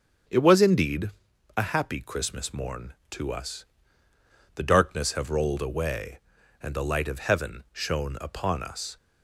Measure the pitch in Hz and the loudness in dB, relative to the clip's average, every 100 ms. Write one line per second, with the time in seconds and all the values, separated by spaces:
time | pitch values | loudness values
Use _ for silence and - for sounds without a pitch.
0 | _ _ _ 123 151 185 202 160 76 73 | _ _ _ 6 8 8 8 6 4 0
1 | 104 - _ _ _ - 107 156 147 69 | -4 -10 _ _ _ -4 0 -2 -2 -6
2 | - 69 - 62 - 67 64 62 64 - | -6 -6 -6 -6 -8 -6 -6 -8 -12 -18
3 | _ - 71 60 - - - _ _ _ | _ -8 -6 -6 -8 -14 -16 _ _ _
4 | _ _ _ _ _ - 76 92 87 76 | _ _ _ _ _ -8 4 6 6 -2
5 | 71 - - 76 76 69 67 73 80 60 | -4 -4 -2 0 0 -2 -4 -4 -4 -4
6 | 50 - _ _ _ _ - 69 71 73 | -10 -16 _ _ _ _ -8 -4 -2 -2
7 | 76 67 - 95 73 60 - - - 76 | -2 -6 0 0 0 -10 -16 -10 -2 -2
8 | 71 67 71 - 95 73 53 - - - | -2 -6 -10 -4 -2 -2 -4 -8 -12 -12
9 | _ _ | _ _